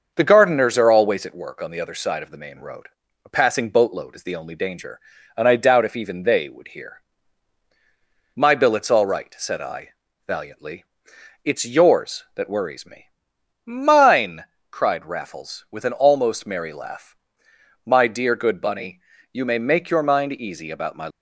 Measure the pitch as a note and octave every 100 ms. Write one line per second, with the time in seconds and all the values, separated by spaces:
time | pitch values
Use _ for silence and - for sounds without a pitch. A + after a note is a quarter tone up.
0 | _ - D#3 G#3 G3 D3 B2 A#2+ A#2 A2
1 | G#2 G2 - E2+ D2+ C2 E2 E2+ D#2+ F2
2 | - D#2+ D2+ D2+ D2 C2+ C#2 B1+ - _
3 | _ _ _ - B2+ C3+ A2+ A#2 A#2 F2+
4 | C2+ - - F2 D#2+ E2 F#2+ F2+ - -
5 | _ _ _ - A#2 B2 B2+ B2+ A2 A#2+
6 | G2+ F2+ F#2 G2+ C#2+ B1+ - - B1 -
7 | _ _ _ _ _ _ _ _ _ _
8 | _ _ _ - D3 C#3 B2+ G#2+ - A2+
9 | G2 E2+ - - - E2 C2+ B1+ - _
10 | _ _ - E2+ D2 - D2+ D#2+ _ _
11 | _ - - _ D3 C#3 A#2+ C3 F3 G2
12 | - - _ - G2 G#2 F2 C2 - -
13 | _ _ _ _ _ _ - B3 C#4+ D4+
14 | C4+ D#3 G2 D#2+ - _ _ - A#2 E2
15 | D#2 E2+ C#2+ C#2 C#2 - _ G#2+ B2 A#2+
16 | C#3+ C#3+ A#2+ G#2+ G#2 F#2 D#2+ D2 B1 -
17 | _ _ _ _ _ _ _ _ - B2+
18 | B2 G#2+ B2 A#2 A#2 F#2 G2+ G2+ F#2 _
19 | _ _ _ B2+ B2+ A#2 A#2+ E3+ F3 E3
20 | D3 C#3+ C#3+ C3+ A2 D#2+ D#2 D#2 D#2 D#2
21 | D#2+ _